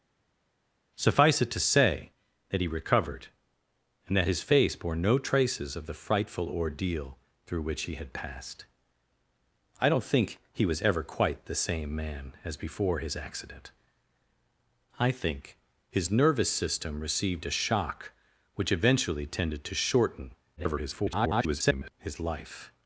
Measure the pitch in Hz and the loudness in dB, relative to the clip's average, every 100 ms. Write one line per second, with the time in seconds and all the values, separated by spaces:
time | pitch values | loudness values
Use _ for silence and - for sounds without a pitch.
0 | _ _ _ _ _ _ _ _ _ - | _ _ _ _ _ _ _ _ _ 2
1 | - - 151 147 120 98 - 151 120 78 | 4 6 6 6 0 0 2 6 6 4
2 | - _ _ _ _ 98 87 80 - 120 | -8 _ _ _ _ -2 0 -2 2 2
3 | 78 - - _ _ _ _ _ _ _ | 2 -10 -16 _ _ _ _ _ _ _
4 | - 98 87 87 - 143 104 - 87 82 | 0 2 2 0 4 4 4 0 -4 0
5 | 92 135 - 135 127 - 73 78 76 80 | 2 2 2 2 2 -2 -6 -8 -8 -12
6 | - 104 98 - 85 87 80 73 92 80 | -2 -2 0 -4 -4 -2 -4 -2 -2 -2
7 | 67 - _ _ - 87 78 76 - 76 | -6 -14 _ _ -6 -4 -2 -4 -6 -8
8 | 73 - 71 67 - - - _ _ _ | -8 -10 -10 -12 -14 -16 -20 _ _ _
9 | _ _ _ _ _ _ _ _ - 151 | _ _ _ _ _ _ _ _ 2 2
10 | - 135 104 - _ - 98 78 107 85 | 2 2 2 -4 _ 0 0 4 2 2
11 | 73 - 95 71 - - - 82 76 78 | -2 0 0 0 -6 -6 -2 -4 -4 -4
12 | 78 71 67 - 85 76 85 - 95 80 | -4 -8 -12 -10 -10 -8 -8 -2 0 0
13 | 73 73 69 - - - - _ _ _ | -4 -6 -8 -12 -14 -18 -20 _ _ _
14 | _ _ _ _ _ _ _ _ _ - | _ _ _ _ _ _ _ _ _ 0
15 | 127 127 85 69 - - _ _ _ 101 | 0 2 -2 -4 -10 -20 _ _ _ -2
16 | 82 110 151 131 95 - 87 - 82 76 | 2 4 4 4 0 0 -2 -4 -6 -6
17 | 78 - 98 87 85 - - 110 82 - | -4 -2 -2 -2 -4 -4 0 0 0 -8
18 | - _ _ _ _ - 92 90 110 131 | -16 _ _ _ _ -6 0 2 4 4
19 | - 73 73 - 85 76 - - - 127 | 0 -4 -4 -2 -2 -4 -6 -4 0 2
20 | 110 - 65 - _ - 80 73 71 - | 2 -2 -14 -16 _ -6 -4 -2 -6 -4
21 | 98 98 90 107 82 71 - 69 67 _ | -4 0 0 0 -2 0 0 0 -6 _
22 | - - 82 78 78 - - _ | -10 -6 -6 -6 -10 -18 -20 _